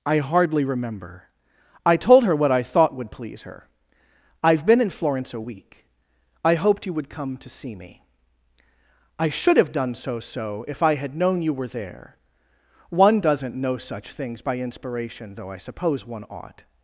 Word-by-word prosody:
"I 155 +1 +2
hardly 155 +1 +2
remember. 110 -9 -6 0.6
I 170 - +6
told 250 +10 +8
her 180 -8 +2
what 145 -2 +2
I 125 -1 +3
thought 160 +4 +3
would 125 -4 -9
please - - -13
her. - - -17 0.8
I've 160 -1 +4
been 230 +3 +7
in 230 - +1
Florence 140 -8 -4
a 115 - -7
week. 110 -3 -15 0.6
I 165 +1 +4
hoped 200 +5 +1
you 180 - -5
would 155 -3 -6
come 135 -3 -7
to - - -17
see 120 -6 -11
me." 90 -1 -20 1.1
"I 160 0 +1
should 345 - +3
have 150 - +4
done 130 -4 -2
so 120 0 -7
so 110 -2 -8
if 145 +1 -9
I 160 -1 +5
had 140 0 -7
known 180 0 +1
you 160 -1 0
were 130 -3 -6
there. - - -12 0.7
One 195 +5 +5
doesn't 140 -7 -1
know 130 -1 -2
such 105 -3 -11
things 120 -6 -8
by 130 -3 -4
inspiration 120 -4 -8
though 95 0 -12
I 95 - -11
suppose 145 - -4
one 115 -3 -11
ought. - - -15
135 Hz, 180 wpm, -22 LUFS, 120-160 Hz, 1.1 s, told